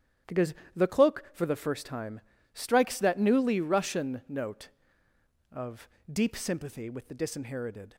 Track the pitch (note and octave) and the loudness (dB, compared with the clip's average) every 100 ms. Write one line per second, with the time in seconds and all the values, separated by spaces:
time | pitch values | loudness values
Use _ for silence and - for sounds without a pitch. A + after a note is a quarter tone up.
0 | _ _ - F3 E3 - - E3+ F3+ - | _ _ -2 0 0 -2 -16 0 2 6
1 | D4+ D4 - - E3 C#3+ D3 C#3 - B2+ | 6 6 -16 -6 -2 -2 -2 -6 -6 -8
2 | A2 G#2+ _ _ _ - - B3 B3+ - | -8 -12 _ _ _ -14 2 4 4 2
3 | G3 F3+ G#3 C4 B3 G3+ D#3 F#3+ F#3 F3+ | 0 4 4 4 4 0 2 2 2 -4
4 | C#3 B2 - C#3 A2+ G#2 - _ _ _ | -4 -6 -6 -6 -6 -8 -18 _ _ _
5 | _ _ _ _ _ - B2 A#2 - _ | _ _ _ _ _ -10 -10 -12 -20 _
6 | - D3+ A#3 - - E3+ C#3+ - A#2 B2+ | -8 -2 -2 -2 -6 -6 -6 -10 -10 -10
7 | - C3+ D#3 D3 B2 C3 A#2+ G#2 G2 | -12 -6 -6 -6 -8 -8 -8 -10 -16